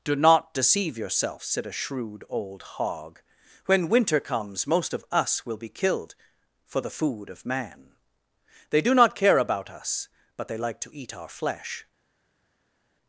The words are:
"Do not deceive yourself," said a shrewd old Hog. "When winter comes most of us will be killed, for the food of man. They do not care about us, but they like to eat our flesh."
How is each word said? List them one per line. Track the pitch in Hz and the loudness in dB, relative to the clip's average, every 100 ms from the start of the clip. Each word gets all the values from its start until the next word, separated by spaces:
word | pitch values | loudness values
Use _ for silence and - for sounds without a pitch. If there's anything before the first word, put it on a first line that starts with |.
"Do | - | -2
not | 143 160 160 - | 4 6 6 4
deceive | 139 123 202 180 113 | 2 4 4 2 -4
yourself," | 98 - 107 76 | -2 0 -2 -6
said | - - 107 | -4 -4 -4
a | - | -8
shrewd | - 135 110 104 - | -6 -6 -6 -10 -6
old | 120 98 98 | -6 -4 -10
Hog. | - - 110 82 80 - _ _ _ - - | -14 -6 -4 -4 -10 -18 _ _ _ -14 2
"When | 190 165 | 2 4
winter | 233 226 151 | 2 4 0
comes | - 123 104 98 | 0 -4 -2 -6
most | 139 175 - | 2 0 0
of | 120 - | -6 -2
us | 175 135 - | 0 0 -2
will | - 110 | -4 -8
be | 113 | -8
killed, | - 190 143 82 - _ _ _ _ | -2 0 0 -6 -18 _ _ _ _
for | _ 135 | _ -4
the | 113 | -4
food | - 156 110 98 | -2 -2 -2 -10
of | 92 | -10
man. | 120 135 107 67 67 _ _ _ _ _ _ - _ | -4 -4 -6 -14 -20 _ _ _ _ _ _ -20 _
They | 151 | 2
do | 185 | 4
not | 254 233 | 6 6
care | - 202 151 | 6 4 4
about | 113 101 95 | 2 -2 -4
us, | 78 - - - _ _ - | -10 -6 -6 -8 _ _ -12
but | 117 | -8
they | 113 | -4
like | 117 107 | -6 -6
to | - | -12
eat | 147 127 | -12 -12
our | 95 - | -12 -14
flesh." | - 151 90 - - - _ _ _ _ _ _ _ _ _ _ _ | -6 -6 -4 -10 -12 -14 _ _ _ _ _ _ _ _ _ _ _